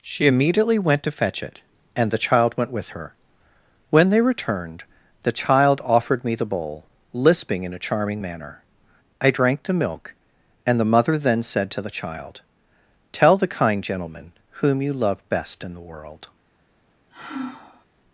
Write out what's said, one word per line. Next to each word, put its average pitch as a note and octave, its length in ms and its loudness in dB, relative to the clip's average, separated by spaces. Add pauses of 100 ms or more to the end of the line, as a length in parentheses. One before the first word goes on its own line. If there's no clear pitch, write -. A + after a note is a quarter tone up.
She - 240 -4
immediately F3 540 4
went D3+ 240 2
to D3+ 80 -4
fetch - 320 -2
it, - 180 -14 (340)
and A#2 140 2
the A2 80 -2
child A#2 400 2
went B2 140 -4
with G#2+ 180 -6
her. D#2+ 240 -12 (800)
When E3 180 6
they G#3+ 120 4
returned F2+ 640 -4 (400)
the A#2+ 80 0
child C#3 520 2
offered A#2+ 400 2
me A#2 100 -2
the A2+ 140 -4
bowl, D#2 360 -6 (300)
lisping B2 500 2
in F2+ 120 -8
a F2+ 40 -14
charming G#2 440 -4
manner. E2 420 -12 (560)
I C3+ 100 4
drank C3 340 0
the F#3 100 -2
milk, A2 400 -4 (520)
and A#2+ 140 2
the A2 60 2
mother A#2+ 320 4
then A#2+ 240 0
said G2+ 300 -2
to G2+ 100 -6
the G2+ 80 -8
child: D#2 500 -12 (720)
"Tell E3 240 6
the F#3+ 180 -4
kind G#2 300 0
gentleman E2 480 -8 (320)
whom C#3 180 2
you C#3+ 120 -4
love G#2+ 340 -2
best - 360 -4
in F2 100 -10
the F2 120 -16
world." D#2 440 -16 (1800)